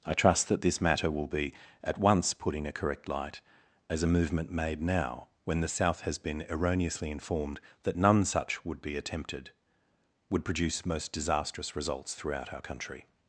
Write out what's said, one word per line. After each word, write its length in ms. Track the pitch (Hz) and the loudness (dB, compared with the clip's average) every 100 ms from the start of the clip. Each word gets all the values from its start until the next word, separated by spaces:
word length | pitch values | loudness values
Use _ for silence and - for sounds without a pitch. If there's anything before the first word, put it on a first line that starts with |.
I 120 | - | -2
trust 340 | 78 98 85 - | 6 6 6 2
that 120 | 104 | 2
this 200 | 90 - | 2 2
matter 300 | 85 76 82 | 2 4 2
will 160 | 76 73 | -2 -2
be 260 | 76 71 - - _ | -2 -4 -8 -20 _
at 160 | - 87 | -6 4
once 340 | 101 98 - | 6 6 4
put 220 | - - | -2 -4
in 100 | 76 | -2
a 60 | 73 | -6
correct 360 | - 76 67 - | -4 -4 -4 -6
light, 340 | 71 71 - _ _ _ _ - | -6 -6 -10 _ _ _ _ -6
as 120 | 80 | 0
a 120 | 85 | 4
movement 380 | 87 82 82 80 | 4 4 0 -2
made 300 | 85 80 76 | -4 -4 -2
now, 460 | 82 92 65 62 - _ | 0 0 0 -6 -14 _
when 180 | - 82 | -2 0
the 60 | 80 | 0
South 340 | - 90 82 | 2 0 2
has 160 | - 76 | -4 -4
been 260 | 80 78 - | -6 -6 -6
erroneously 640 | 80 90 90 85 - 78 | 0 2 2 0 -2 -6
informed 480 | 73 - 82 73 71 - _ | -6 -4 -4 -4 -8 -14 _
that 140 | - 85 | -4 4
none 280 | 101 107 | 6 6
such 400 | 90 82 - - | 4 0 -2 -6
would 160 | 85 73 | -6 -6
be 160 | 76 71 | -6 -6
attempted, 540 | - 78 69 69 67 _ _ _ _ _ _ _ _ | -4 -8 -6 -10 -10 _ _ _ _ _ _ _ _
would 160 | 90 | -2
produce 400 | 76 80 82 - | 0 0 0 0
most 260 | 90 80 - | -4 -4 -4
disastrous 640 | - 73 76 73 - - | -6 0 0 -2 -8 -8
results 400 | 76 73 67 67 | -6 -4 -6 -8
throughout 360 | - 78 69 64 | -8 -4 -4 -6
our 100 | 69 | -12
country. 460 | - 65 - 64 - _ | -10 -10 -10 -14 -16 _